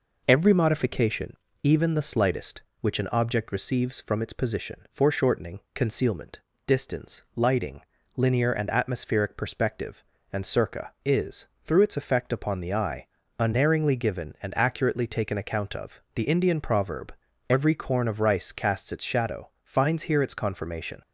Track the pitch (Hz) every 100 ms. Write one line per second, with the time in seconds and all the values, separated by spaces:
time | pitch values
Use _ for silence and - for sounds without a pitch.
0 | _ _ - 135 190 180 160 151 - -
1 | 110 - - - _ _ 139 156 165 156
2 | 143 117 98 82 - - _ _ 110 -
3 | 98 117 117 117 - 98 - 127 123 -
4 | - 107 113 - 123 110 - - - -
5 | 143 - 127 - 85 92 _ - 117 -
6 | 123 87 - - _ _ - 131 - 78
7 | - - _ - 120 131 78 71 _ _
8 | _ - 127 123 120 - 107 113 - 123
9 | - 107 104 - 107 - 110 - 50 -
10 | _ _ _ 98 95 123 110 - - _
11 | 139 127 80 - - _ - 165 208 -
12 | - 123 - 113 - 92 87 104 95 64
13 | - _ _ - 113 113 151 160 151 127
14 | 117 90 76 - 98 - 123 - 127 -
15 | 120 - 110 104 - 107 101 - 50 -
16 | _ - 113 175 180 165 - 107 98 69
17 | - - _ _ _ 135 151 156 - 127
18 | 117 107 107 95 - - 107 98 - 90
19 | - 123 113 57 - _ _ - 139 160
20 | - 147 131 - 104 92 82 82 - -
21 | _